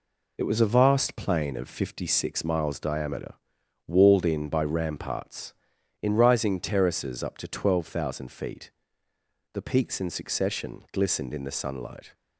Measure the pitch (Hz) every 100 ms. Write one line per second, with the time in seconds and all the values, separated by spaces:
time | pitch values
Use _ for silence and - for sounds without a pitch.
0 | _ _ _ - - 110 107 120 135 139
1 | - - - 85 73 62 64 - 95 -
2 | 87 - 76 - 82 80 76 71 78 76
3 | 76 64 50 - _ _ _ _ - 87
4 | 98 98 85 78 73 78 76 80 80 73
5 | - 57 - - - _ _ _ _ _
6 | 104 107 120 120 107 95 - 101 90 -
7 | 67 62 67 - 87 - 101 90 82 87
8 | 76 - 65 - 64 52 - _ _ _
9 | _ _ _ _ _ 101 - 131 123 -
10 | 90 - - - 98 - - 55 - 98
11 | 95 - 65 71 67 - 67 67 58 60
12 | - _ _